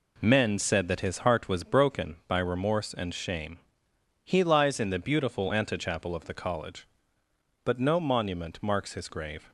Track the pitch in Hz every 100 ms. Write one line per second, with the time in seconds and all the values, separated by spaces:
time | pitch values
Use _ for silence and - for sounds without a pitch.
0 | _ _ 101 135 113 101 - 104 90 90
1 | 98 - 123 117 - 92 - 135 143 -
2 | 80 78 _ 90 90 90 101 107 - -
3 | 87 - - 85 78 82 _ _ _ _
4 | _ _ - 185 170 151 143 131 104 90
5 | 104 151 131 - 95 107 104 95 - -
6 | 90 85 - 87 92 85 - - - _
7 | _ _ _ _ _ _ - 123 135 170
8 | 156 123 104 87 82 - 104 101 - -
9 | - 85 78 76 -